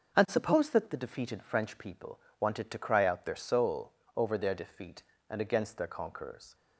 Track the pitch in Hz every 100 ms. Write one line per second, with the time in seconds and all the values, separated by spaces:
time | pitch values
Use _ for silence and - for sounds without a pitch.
0 | _ - 202 240 - 311 294 226 - 135
1 | 123 - 120 104 - 113 110 - 104 90
2 | - - _ _ 107 104 104 - - 107
3 | 95 87 - 80 - 123 113 73 - _
4 | _ - 113 107 101 92 82 - 87 -
5 | _ _ _ 107 104 113 107 - 85 -
6 | 82 - 65 - - _ _